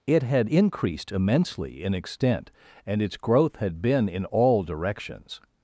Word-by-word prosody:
It 160 +2 +4
had 125 -3 +1
increased 190 - +1
immensely 95 - -1
in 95 +1 -1
extent, 90 -2 -2 0.3
and 105 +2 -2
its 105 -4 -3
growth 145 +6 +2
had 90 -7 -5
been 120 -3 +2
in 95 +1 -5
all 110 +2 +3
directions. 90 +5 -7
105 Hz, 150 wpm, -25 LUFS, 95-130 Hz, 0.3 s, It